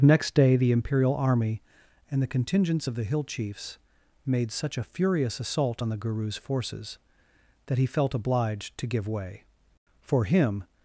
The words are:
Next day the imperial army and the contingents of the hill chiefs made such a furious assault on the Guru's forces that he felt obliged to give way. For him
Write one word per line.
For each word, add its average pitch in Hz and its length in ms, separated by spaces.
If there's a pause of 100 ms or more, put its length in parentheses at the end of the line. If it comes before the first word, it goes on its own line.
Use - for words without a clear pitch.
Next 151 300
day 131 220
the 123 160
imperial 131 440
army 120 460 (480)
and 135 140
the 127 100
contingents 165 560
of 117 80
the 117 80
hill 143 200
chiefs - 540 (480)
made 123 240
such - 280
a 113 80
furious 170 560
assault 120 420
on 117 80
the 110 80
Guru's 110 400
forces 107 640 (680)
that 131 100
he 131 80
felt 139 280
obliged 113 600
to - 100
give 110 220
way. 101 360 (600)
For 120 220
him 110 400 (180)